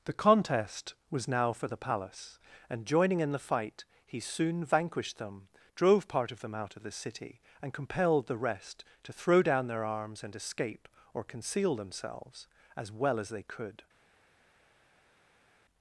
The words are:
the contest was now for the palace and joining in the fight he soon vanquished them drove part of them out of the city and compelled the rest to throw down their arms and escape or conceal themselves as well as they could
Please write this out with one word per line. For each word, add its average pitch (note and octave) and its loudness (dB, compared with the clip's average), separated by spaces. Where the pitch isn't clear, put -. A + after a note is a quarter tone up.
the D3+ -4
contest F3+ 4
was B2+ -2
now A#2+ 2
for - -6
the A2 -6
palace G2+ -6
and A2+ -8
joining F3 4
in D3 2
the C#3 -4
fight A2+ -2
he - -8
soon E3 -2
vanquished D#3 0
them G2 -12
drove F#3+ 6
part B2 0
of A#2 -12
them G#2+ -8
out G#2+ -8
of G#2 -16
the G#2+ -10
city - -10
and C#3 -8
compelled D3+ 2
the B2 -4
rest A2 -4
to - -14
throw F3 6
down C3 4
their A2+ -2
arms G#2+ -6
and G#2 -12
escape - -6
or A#2 -6
conceal E3 -2
themselves G#2+ -10
as G#2 -8
well A#2+ 0
as G2 -6
they G#2 -8
could - -12